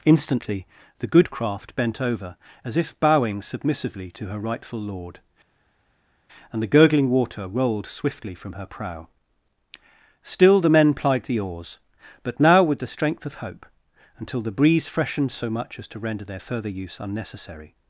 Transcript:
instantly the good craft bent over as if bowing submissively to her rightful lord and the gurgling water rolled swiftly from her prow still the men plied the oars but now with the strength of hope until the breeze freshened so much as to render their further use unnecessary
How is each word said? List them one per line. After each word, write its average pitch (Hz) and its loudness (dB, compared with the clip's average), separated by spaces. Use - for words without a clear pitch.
instantly 127 2
the - -6
good 170 6
craft - -6
bent 117 -2
over 110 -4
as 120 -4
if 170 -4
bowing 123 2
submissively 101 -6
to 98 -10
her 104 -8
rightful 113 -6
lord 92 -10
and 110 -4
the 110 -2
gurgling 147 6
water 120 -2
rolled 110 -2
swiftly - -6
from 90 -14
her 95 -10
prow 85 -10
still 190 6
the 165 4
men 151 6
plied 135 0
the 113 -2
oars 85 -8
but 123 -8
now 175 8
with 151 0
the 120 -6
strength - -4
of 143 -10
hope 92 -12
until 113 -6
the 110 -6
breeze 151 4
freshened 139 -2
so - -6
much 113 -6
as - -14
to 107 -14
render 107 -6
their 95 -10
further 110 -6
use 95 -10
unnecessary 98 -10